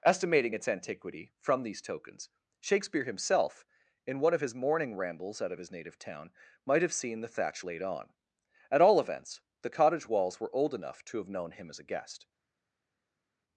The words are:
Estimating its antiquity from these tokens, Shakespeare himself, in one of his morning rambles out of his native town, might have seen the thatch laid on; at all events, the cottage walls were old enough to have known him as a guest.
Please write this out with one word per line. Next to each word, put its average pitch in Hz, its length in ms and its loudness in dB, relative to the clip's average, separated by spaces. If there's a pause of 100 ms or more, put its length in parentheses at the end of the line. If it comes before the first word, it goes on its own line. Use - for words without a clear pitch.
Estimating 165 520 4
its 110 160 -4
antiquity 95 680 -6
from 131 240 0
these 104 180 -8
tokens, - 480 -12 (320)
Shakespeare 196 420 0
himself, 120 640 0 (420)
in 135 140 -4
one 165 120 4
of 165 60 0
his 127 160 -4
morning 135 400 0
rambles 92 460 -6
out 92 100 -2
of 87 80 -8
his 85 140 -14
native 82 260 -12
town, 82 320 -14 (380)
might 151 160 4
have 160 100 0
seen 113 280 -6
the 117 60 -6
thatch - 380 -4
laid 85 180 -6
on; 90 300 -6 (580)
at 143 120 6
all 185 180 10
events, 69 400 -4 (220)
the - 80 -4
cottage 156 360 4
walls 98 320 2
were - 160 -6
old 143 200 2
enough 82 320 -8
to - 140 -8
have 92 100 -8
known 90 220 -4
him 87 180 -16
as 73 100 -16
a 76 40 -18
guest. - 420 -10 (1300)